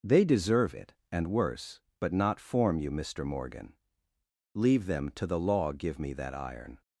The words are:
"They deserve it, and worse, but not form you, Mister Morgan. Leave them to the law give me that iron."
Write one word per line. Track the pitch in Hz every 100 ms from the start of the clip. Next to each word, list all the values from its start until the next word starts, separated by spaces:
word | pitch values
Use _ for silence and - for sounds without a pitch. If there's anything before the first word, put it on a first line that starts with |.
"They | 101 151
deserve | 190 120 87 117 107
it, | - - _ _
and | 87 85
worse, | 107 80 58 - - _ _
but | 85
not | 92 101 -
form | - 123 110 82
you, | 73
Mister | 73 76 -
Morgan. | 71 69 64 - - _ _ _ _ _ _ _ _
Leave | 101 120 131 92
them | 78 71
to | - 87
the | 85
law | 90 101 76
give | 71 85 76
me | 71
that | 67 65
iron." | 69 65 60 60 64 _ _